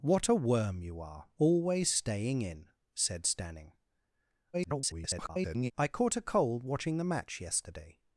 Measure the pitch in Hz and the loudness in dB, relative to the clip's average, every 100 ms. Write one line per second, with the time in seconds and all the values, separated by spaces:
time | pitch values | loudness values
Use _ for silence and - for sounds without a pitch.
0 | 139 190 - 233 120 120 107 90 87 82 | 4 2 4 2 4 2 2 -2 -6 -8
1 | 78 76 - _ 151 175 175 185 180 - | -10 -12 -18 _ 6 6 4 0 2 0
2 | - 104 113 135 98 78 82 _ _ - | 0 -2 0 0 -2 -6 -16 _ _ -2
3 | - 87 - - 85 80 80 _ _ _ | -2 0 -2 -2 -6 -10 -16 _ _ _
4 | _ _ _ _ _ 175 180 147 135 80 | _ _ _ _ _ -4 -2 -2 -2 -4
5 | 82 90 - 160 92 117 123 - 147 - | -4 -4 -4 -4 -2 -2 -2 0 -2 2
6 | 240 233 - 214 131 120 127 135 165 160 | 0 0 0 2 2 0 -4 -4 -2 0
7 | 180 156 - - 85 - - 80 80 - | 0 -2 -4 -12 -4 -4 -4 -14 -16 -20
8 | _ | _